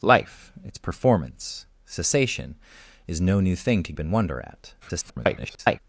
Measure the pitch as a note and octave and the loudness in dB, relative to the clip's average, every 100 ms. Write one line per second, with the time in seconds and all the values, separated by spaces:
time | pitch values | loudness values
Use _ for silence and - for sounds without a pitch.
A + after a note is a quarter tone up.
0 | G2+ B2+ - - - - - - - - | 6 4 4 -18 -20 -18 -18 -10 -10 0
1 | C3 G#2+ B1+ - - - - _ _ - | 2 2 0 -12 -16 -16 -20 _ _ -6
2 | E2+ C#3+ B2+ - C2+ D#2 - - - - | 0 2 2 -2 -10 -16 -20 -20 -20 -20
3 | - E2 F2+ G2 F#2 F2+ - A2 E2 D2+ | -8 0 2 4 2 0 0 0 0 -6
4 | D#2 G#2+ F2+ B1+ - - - - - - | -2 0 0 -4 -10 -18 -20 -20 -8 -8
5 | - - - - - - - - | -8 -2 -2 -2 -10 -2 0 0